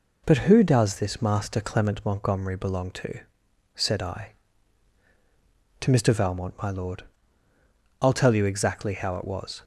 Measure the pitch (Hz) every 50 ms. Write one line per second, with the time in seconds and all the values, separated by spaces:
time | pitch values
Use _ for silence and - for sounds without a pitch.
0 | _ _ _ _ _ - 160 120 107 143 208 233 214 170 143 120 110 98 - -
1 | 104 101 - - 107 104 104 104 - - - 113 104 - - 120 104 104 101 -
2 | - 107 101 101 - - 98 98 95 95 95 92 - 98 95 92 92 92 - -
3 | - - - - - _ _ _ _ _ _ _ _ _ _ - - - 110 92
4 | 90 90 - 104 104 - _ _ _ _ _ _ _ _ _ _ _ _ _ _
5 | _ _ _ _ _ _ _ _ _ _ _ _ _ _ _ _ - - 131 120
6 | - - 113 104 101 90 92 90 90 95 - - - 101 95 95 92 92 90 -
7 | - - _ _ _ _ _ _ _ _ _ _ _ _ _ _ _ _ _ _
8 | - 135 127 - 139 127 113 107 101 98 98 101 - 101 95 - - 107 92 -
9 | - 95 90 92 - - 95 95 - - - - -